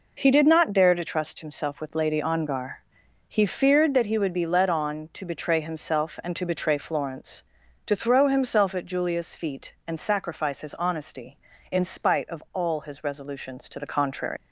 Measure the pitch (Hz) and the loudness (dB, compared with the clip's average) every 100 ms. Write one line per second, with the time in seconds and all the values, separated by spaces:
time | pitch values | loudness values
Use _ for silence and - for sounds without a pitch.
0 | _ - 269 277 294 320 311 196 185 175 | _ 2 4 6 6 6 4 6 6 4
1 | 165 160 156 - 156 - 147 - 156 160 | 0 -2 -2 -6 -8 -4 -4 -4 -6 0
2 | 156 151 156 165 151 135 131 - _ _ | 0 0 0 -2 0 -4 -6 -12 _ _
3 | _ _ _ - 208 - 269 285 311 262 | _ _ _ 0 0 2 4 6 4 2
4 | 208 220 196 175 165 175 190 160 151 151 | 2 0 0 0 2 2 4 2 0 -4
5 | 156 - 175 165 - 165 151 160 - 156 | -10 -10 -8 -6 0 0 0 -6 0 0
6 | 160 - 175 170 175 170 - 147 - 156 | 0 -6 -6 -4 -2 -2 0 0 0 -2
7 | 139 131 - - _ _ - _ - 202 | -2 -6 -8 -10 _ _ -20 _ -4 -2
8 | 233 254 285 269 254 214 190 190 175 185 | 2 4 4 2 2 2 2 0 -4 -2
9 | 180 170 165 - 160 135 - _ - 165 | 0 0 -2 -4 -6 -6 -12 _ -8 -4
10 | - 202 180 - 147 139 147 - 180 170 | 0 0 -2 -4 -4 -4 -8 -4 -2 -2
11 | - - 131 _ _ - _ 180 180 - | -6 -8 -14 _ _ -20 _ -2 0 0
12 | 196 156 127 156 - 185 175 156 151 143 | 2 0 -2 -10 -8 -4 -2 -2 -6 -6
13 | 147 143 143 139 - 127 - - - - | -6 -6 -10 -8 -10 -10 -10 -10 -4 -2
14 | 139 - 135 - _ | -2 -2 -6 -8 _